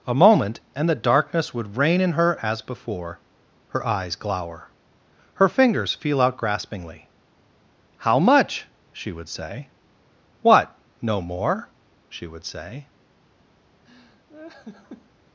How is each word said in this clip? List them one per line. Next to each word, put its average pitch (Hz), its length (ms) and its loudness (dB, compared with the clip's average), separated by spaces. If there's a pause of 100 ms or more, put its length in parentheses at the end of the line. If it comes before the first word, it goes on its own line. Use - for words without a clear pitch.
A 123 80 -2
moment 139 460 6 (140)
and 156 140 0
the 160 60 2
darkness 139 580 0
would 107 240 -6
reign 165 240 2
in 180 120 0
her 170 280 0
as 110 220 -4
before; 90 580 -10 (460)
her - 180 -4
eyes 95 300 -2
glower, 87 580 -8 (600)
her 196 120 4
fingers 180 480 2
feel 143 280 0
out 127 160 2
graspingly 95 720 -6 (880)
how 117 220 2
much? 247 480 2 (240)
she - 200 -10
would 82 160 -12
say. 98 420 -12 (720)
What, 208 360 4 (240)
no 107 180 -2
more? 95 540 -6 (340)
she - 200 -14
would 80 180 -14
say. 101 440 -14 (2500)